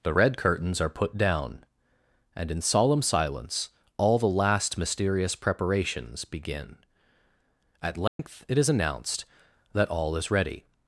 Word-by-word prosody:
The - - -1
red - - +5
curtains 90 +1 0
are 80 - +1
put 100 +5 -3
down, 90 - 0 0.7
and 85 -1 -6
in 80 +1 -4
solemn 145 - +5
silence 75 - 0 0.3
all 105 +3 +5
the 115 - +3
last 100 +2 +2
mysterious 95 +2 0
preparations 95 0 -2
begin. - - -9 1.1
At - - -4
length - - -5
it 130 - 0
is 145 - +5
announced 75 - 0 0.5
that 105 0 +2
all 80 -2 -2
is 80 - -3
ready. - - 0
95 Hz, 140 wpm, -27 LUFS, 80-105 Hz, 1.1 s, red